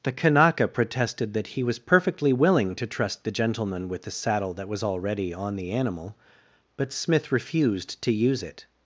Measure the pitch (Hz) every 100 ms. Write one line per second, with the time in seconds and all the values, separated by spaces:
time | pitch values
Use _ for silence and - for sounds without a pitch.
0 | 135 127 165 147 165 - 110 - 113 131
1 | 117 - 110 107 - - 120 117 - 180
2 | 185 - 147 127 165 170 95 92 113 -
3 | 107 - 110 101 113 113 104 92 92 92
4 | - - 117 107 95 90 98 104 104 92
5 | 98 101 92 85 101 101 90 117 127 85
6 | 87 - _ _ _ _ _ - 135 -
7 | - 160 - 123 - 160 135 98 - -
8 | - 107 123 131 82 - - _